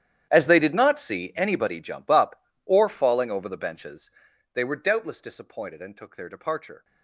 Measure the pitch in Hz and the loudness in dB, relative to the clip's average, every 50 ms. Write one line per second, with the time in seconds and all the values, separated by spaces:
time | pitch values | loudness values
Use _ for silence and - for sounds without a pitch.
0 | _ _ _ _ _ _ 147 165 139 147 170 165 147 151 135 220 254 294 285 - | _ _ _ _ _ _ 4 4 6 6 4 6 6 2 2 2 2 2 2 0
1 | - - 110 90 87 92 _ - 185 214 190 - 117 101 87 82 76 - 73 67 | -4 -6 -6 -6 -6 -8 _ -4 -2 -2 -2 -2 -2 -4 -4 -8 -10 -12 -12 -12
2 | - - 151 147 110 - - _ _ _ _ _ _ - 190 196 220 196 - - | 0 4 4 4 4 2 -2 _ _ _ _ _ _ 2 4 4 4 2 0 0
3 | 139 123 120 123 123 117 104 98 90 101 92 80 87 87 82 80 - 73 73 76 | 2 2 2 2 -2 -2 -4 -6 -6 -8 -10 -6 -8 -8 -8 -10 -14 -16 -16 -16
4 | - - _ _ _ _ _ _ _ _ _ 123 123 127 147 143 - 185 214 226 | -20 -20 _ _ _ _ _ _ _ _ _ -6 -4 -4 -6 -4 -2 0 0 0
5 | 175 160 127 - - 113 - - 104 _ _ 123 104 90 80 78 90 98 101 - | -2 -8 -12 -12 -14 -16 -16 -16 -18 _ _ -12 -12 -12 -12 -14 -16 -16 -16 -18
6 | 107 95 _ - 90 85 92 92 - 160 160 151 - - 80 - _ _ _ _ | -20 -20 _ -16 -14 -14 -16 -10 -6 -6 -6 -6 -8 -16 -20 -20 _ _ _ _